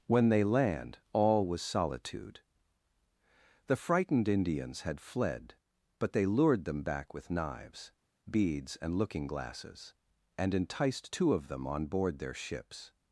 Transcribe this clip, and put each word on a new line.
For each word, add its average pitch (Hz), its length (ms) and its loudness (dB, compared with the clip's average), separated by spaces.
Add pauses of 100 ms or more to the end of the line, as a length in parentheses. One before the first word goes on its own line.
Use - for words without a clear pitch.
When 117 220 6
they 107 140 6
land, 101 560 0 (140)
all 107 320 4
was 87 160 -2
solitude. 92 800 -4 (1300)
The 131 100 2
frightened 165 500 2
Indians 82 540 0
had 76 180 -4
fled, 80 560 -6 (440)
but 110 140 -2
they 101 120 2
lured 113 400 2
them 73 180 -4
back 71 300 -6
with - 160 -12
knives, 71 640 -6 (380)
beads, 76 480 0
and 85 180 -2
looking 85 320 -2
glasses, - 680 -10 (440)
and 92 160 0
enticed 131 600 -2
two 165 220 2
of 76 160 0
them 67 180 -6
on 76 200 -2
board 90 320 -2
their 67 160 -8
ships. - 580 -12 (200)